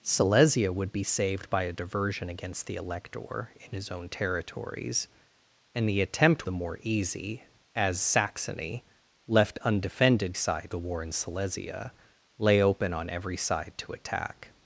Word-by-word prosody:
Silesia 115 -2 +6
would 95 +1 -3
be 100 -2 -3
saved 95 0 0
by 95 - +1
a 90 -1 -4
diversion 100 +2 -3
against 90 +1 -7
the - - -7
Elector - - -8
in - - -19
his 100 +1 -7
own 90 -1 -9
territories, 85 - -3 0.7
and 115 -2 +1
the 100 -1 +2
attempt 155 - +5
the 95 - -6
more 90 -2 -5
easy, 110 +1 -2 0.3
as 95 -2 +1
Saxony, - - +1 0.5
left 110 -2 +5
undefended 105 -1 +3
side - - -1
the 90 - -5
war 85 -1 -5
in 80 - -9
Silesia, 90 +3 -4 0.5
lay 105 -1 +6
open 100 -2 +3
on 85 +1 -5
every 90 +1 -5
side - - -1
to - - -8
attack. - - -6
95 Hz, 145 wpm, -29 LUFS, 90-105 Hz, 0.7 s, Silesia